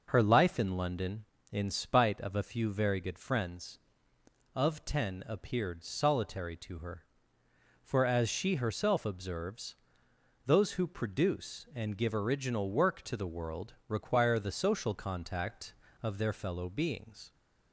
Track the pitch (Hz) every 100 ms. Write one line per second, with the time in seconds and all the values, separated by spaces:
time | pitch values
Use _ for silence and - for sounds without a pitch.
0 | - 127 104 117 175 - 98 92 90 87
1 | 92 107 110 _ _ 104 101 - - 123
2 | 113 101 101 101 - 117 110 101 104 98
3 | 90 85 - 127 90 87 - - _ _
4 | _ _ - _ _ - 147 156 - 143
5 | 104 92 - 110 - 123 98 85 - -
6 | 147 139 101 101 85 85 - 87 87 82
7 | _ _ _ _ _ _ _ _ - 135
8 | 127 123 117 - 190 165 117 - 208 190
9 | 110 90 92 85 87 110 - - _ _
10 | _ _ _ _ - 165 208 - 175 -
11 | 113 95 131 85 - - - 131 107 101
12 | 117 107 104 139 131 113 98 110 185 -
13 | - 104 92 85 82 80 104 - - 107
14 | - 123 120 117 101 - 190 214 - 101
15 | 98 90 85 90 92 - - - - _
16 | 110 101 110 - 95 87 90 104 165 101
17 | - - - _ _ _ _